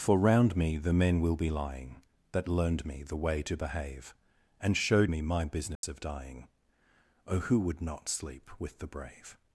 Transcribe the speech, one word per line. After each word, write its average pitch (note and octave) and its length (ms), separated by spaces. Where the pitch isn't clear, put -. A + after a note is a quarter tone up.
For G2+ 160
round A2 400
me D#2+ 200
the E2+ 160
men F2 280
will E2 140
be D#2+ 160
lying C2 500
That F#2 160
learned E2+ 400
me C#2 160
the D2 120
way D#2 280
to F2+ 120
behave. C#2+ 600
And G2+ 160
showed G#2 380
me D#2+ 140
my E2 240
business D2+ 420
of D2 140
dying: C2+ 460
Oh F#2 140
who A#2+ 200
would F2 200
not D#2 300
sleep C2+ 480
with D#2+ 220
the - 60
brave? - 520